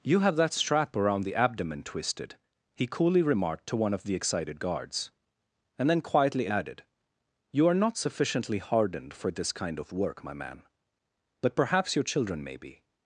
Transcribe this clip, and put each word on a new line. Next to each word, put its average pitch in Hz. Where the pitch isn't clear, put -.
"'You 180
have 190
that 160
strap -
around 101
the 95
abdomen 98
twisted,' -
he 127
coolly 175
remarked 95
to -
one 107
of 95
the 98
excited 80
guards, 78
and 131
then 165
quietly 135
added, 90
'you 147
are 175
not 208
sufficiently 131
hardened 95
for -
this 87
kind 85
of 73
work, 92
my 71
man, 65
but 127
perhaps 180
your 143
children 98
may 67
be.' 67